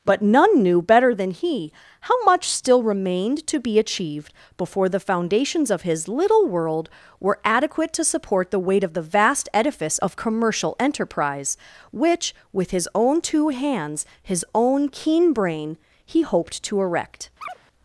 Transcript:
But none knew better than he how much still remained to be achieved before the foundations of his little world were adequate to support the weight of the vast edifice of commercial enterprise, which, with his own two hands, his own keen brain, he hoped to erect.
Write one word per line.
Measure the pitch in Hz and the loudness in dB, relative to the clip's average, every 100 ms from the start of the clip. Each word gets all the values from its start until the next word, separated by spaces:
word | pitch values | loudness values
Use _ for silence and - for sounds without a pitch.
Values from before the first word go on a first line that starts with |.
But | - 196 | 2 2
none | 208 247 392 349 | 4 4 6 4
knew | 185 175 | 4 2
better | 170 226 254 | 6 6 6
than | 208 190 | 2 -4
he | 175 349 262 151 - - _ | -4 -4 -4 -6 -14 -20 _
how | - 494 | -2 2
much | 403 359 - | 4 2 0
still | - - 247 | -4 2 4
remained | 220 202 190 180 202 294 | 4 0 -2 -2 -2 -4
to | - 302 | -4 -4
be | 240 214 | 2 0
achieved | 214 - 165 147 147 _ - - | 0 -4 -6 -8 -12 _ -20 -8
before | 175 196 190 | -6 0 0
the | 190 | 0
foundations | - 180 175 208 277 339 277 | -2 -2 2 0 0 -2 0
of | 180 | -2
his | 175 160 170 | -2 -4 -2
little | 247 392 440 359 | -2 2 4 4
world | 175 165 160 160 - - _ | 0 -2 -2 -6 -16 -20 _
were | 190 - | -2 0
adequate | - 226 311 - 330 | 0 0 0 -2 -4
to | - | -2
support | 320 320 - 190 180 | -2 -2 -2 -2 0
the | 202 | -2
weight | 180 196 | 0 0
of | 190 | 0
the | 170 | -6
vast | 156 208 220 277 - | -2 2 2 0 -2
edifice | 208 262 - 156 - | -2 -2 -4 -6 -2
of | 202 - | -4 -4
commercial | 226 220 226 - 160 - | -4 -2 -2 -2 -4 -2
enterprise, | 269 277 190 - 147 143 139 - - - - | -2 -2 -6 -2 -4 -4 -8 -10 -14 -20 -14
which, | 208 320 339 - - _ | -2 0 0 -4 -10 _
with | 196 175 | -4 -2
his | 185 170 190 | -4 -2 0
own | 240 320 | 2 0
two | - 311 302 | 0 0 0
hands, | 254 285 233 147 151 - _ | -2 -4 -4 -4 -8 -12 _
his | - 180 - 214 | -6 -6 -2 0
own | 247 277 285 | 2 2 -2
keen | - 311 320 349 | -4 0 2 2
brain, | 233 185 156 151 165 _ _ _ | 2 -2 -4 -8 -12 _ _ _
he | 330 | -2
hoped | 294 175 165 - | 0 0 -2 -10
to | - 202 | -4 -2
erect. | 190 165 - - - _ - 740 _ _ | -2 -2 -6 -16 -20 _ -16 -16 _ _